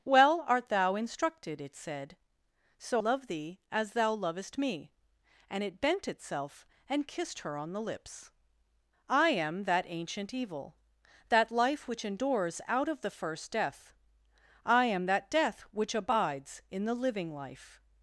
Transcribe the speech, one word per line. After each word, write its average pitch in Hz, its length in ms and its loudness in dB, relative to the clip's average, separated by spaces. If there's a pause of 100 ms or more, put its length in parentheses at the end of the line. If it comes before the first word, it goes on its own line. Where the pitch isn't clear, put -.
"Well 277 420 8
art 247 220 2
thou 190 260 4
instructed," 220 680 -4
it 143 140 -14
said. 139 420 -10 (640)
"So 226 240 0
love 247 300 0
thee 165 340 -8 (100)
as 214 220 -2
thou 220 200 2
lovest 190 460 -4
me," 233 320 -2 (580)
and 196 140 -4
it 190 160 -6
bent 330 300 0
itself - 580 -8 (220)
and 285 180 0
kissed - 340 -6
her 147 160 -6
on 151 140 -6
the 202 100 -6
lips. - 520 -10 (760)
"I 294 220 4
am 175 340 0
that 180 240 2
Ancient 175 460 -6
Evil, 170 420 -8 (540)
that 220 240 4
Life 247 340 2
which 226 160 -6
endures 202 640 0
out 269 220 0
of 294 140 -6
the 202 80 -2
first - 420 -8
death; 185 400 -4 (720)
I 247 220 6
am 180 200 0
that 196 240 0
Death 302 300 2 (100)
which 208 240 -4
abides 185 720 0
in 196 140 -4
the 226 120 0
living 208 380 -2
life. 135 480 -12 (220)